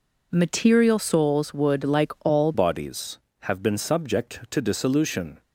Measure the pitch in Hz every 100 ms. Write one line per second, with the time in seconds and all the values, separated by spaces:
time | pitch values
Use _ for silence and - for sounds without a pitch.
0 | _ _ _ 175 170 - 226 233 233 220
1 | - 165 147 147 151 147 147 143 139 147
2 | 151 - - 151 156 151 87 80 71 64
3 | - - _ _ - 95 107 104 - 170
4 | 143 107 - - - - 107 95 135 143
5 | 156 - 82 69 _